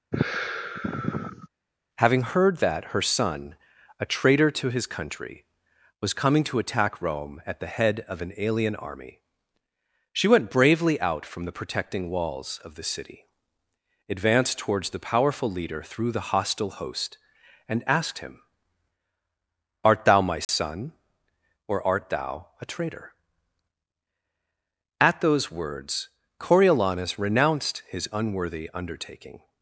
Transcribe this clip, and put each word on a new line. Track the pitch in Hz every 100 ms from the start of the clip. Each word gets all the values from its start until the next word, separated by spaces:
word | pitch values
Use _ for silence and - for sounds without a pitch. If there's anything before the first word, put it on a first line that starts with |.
| _ - - - - - - - - - - - - - - _ _ _ _ -
Having | 117 127
heard | 123 180 190 170
that | 95 80 -
her | 101
son, | - - 104 76 71 - _ _ _ _
a | -
traitor | - 131 143 156
to | 151 131
his | 123 -
country, | - 76 - 62 - _ _ _ _ _ _
was | 104
coming | - 135 151
to | 147 117
attack | - 120 104 -
Rome | 85 73 73 71 -
at | -
the | 87
head | - 113 104 -
of | 87
an | 87 101
alien | 104 113 107
army, | 107 76 67 65 _ _ _ _ _ _ _ _ _ _
she | - 196
went | 233 110
bravely | 127 135 160 165 151
out | 90 78
from | - -
the | 85
protecting | - - 104 - 101 87
walls | 90 82 67 - -
of | 82
the | 78
city, | - - - - _ _ _ _ _ _ _ _ -
advanced | 92 107 120 123 -
towards | - 101 -
the | 92
powerful | - 117 143 135 120
leader | 90 85 78
through | - - 117
the | 110 -
hostile | 98 95 - 101
host, | - 67 - - - _ _ _ _ -
and | 113 127
asked | 151 156 -
him, | 65 62 _ _ _ _ _ _ _ _ _ _ _ _ _ _
"Art | 110 107
thou | - 98
my | 92 78
son, | - - 78 80 143 _ _ _ _ _ _ _ -
or | 98 95
art | 98 -
thou | 76 67 69 87 _
a |
traitor?" | - - 165 - - _ _ _ _ _ _ _ _ _ _ _ _ _ _ _ _ _ _ _
At | 151 -
those | 165 147 -
words | 82 78 69 69 - - _ _ _
Coriolanus | - 180 196 143 95 90 90 -
renounced | 104 113 151 151 - - -
his | 92 -
unworthy | 107 110 95 87 80 80
undertaking. | 90 87 80 - - - - _ _